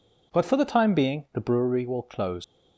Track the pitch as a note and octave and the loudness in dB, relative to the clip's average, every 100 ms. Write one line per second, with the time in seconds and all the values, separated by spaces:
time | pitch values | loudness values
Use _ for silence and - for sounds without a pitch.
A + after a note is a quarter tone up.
0 | _ _ _ E3+ E3+ C4+ C#4 A#3 A3 E3 | _ _ _ -2 0 0 2 2 4 2
1 | C3+ D3 - - G#2+ A#2+ B2 B2 B2 B2+ | 0 -2 -8 -6 0 0 2 0 -2 -8
2 | - - F#2+ F2+ - _ _ | -8 -6 -4 -4 -10 _ _